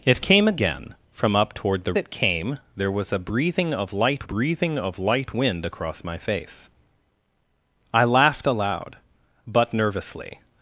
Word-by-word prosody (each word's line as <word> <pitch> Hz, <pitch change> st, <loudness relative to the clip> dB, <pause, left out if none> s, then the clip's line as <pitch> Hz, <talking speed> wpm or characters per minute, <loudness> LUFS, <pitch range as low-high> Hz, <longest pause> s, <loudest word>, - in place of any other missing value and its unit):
It 125 Hz, -2 st, +4 dB
came 205 Hz, +2 st, +7 dB
again, 110 Hz, -, -1 dB, 0.2 s
from 110 Hz, -3 st, 0 dB
up 105 Hz, +1 st, +3 dB
toward 95 Hz, -3 st, -2 dB
the -, -, -3 dB
it -, -, -1 dB
came 95 Hz, -, 0 dB, 0.2 s
there 95 Hz, 0 st, -1 dB
was 100 Hz, 0 st, -3 dB
a 100 Hz, -, 0 dB
breathing 155 Hz, -, -1 dB
of 100 Hz, -7 st, -4 dB
light 120 Hz, +7 st, 0 dB
breathing 155 Hz, -, -2 dB
of 95 Hz, -8 st, -5 dB
light 115 Hz, +8 st, -1 dB
wind 110 Hz, -9 st, 0 dB
across 85 Hz, -, -7 dB
my -, -, -8 dB
face. 65 Hz, 0 st, -6 dB, 1.3 s
I 115 Hz, -, +7 dB
laughed 130 Hz, +5 st, +5 dB
aloud; 105 Hz, -8 st, -2 dB, 0.5 s
but 120 Hz, +1 st, +2 dB
nervously. 105 Hz, -4 st, -3 dB
110 Hz, 155 wpm, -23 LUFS, 100-135 Hz, 1.3 s, came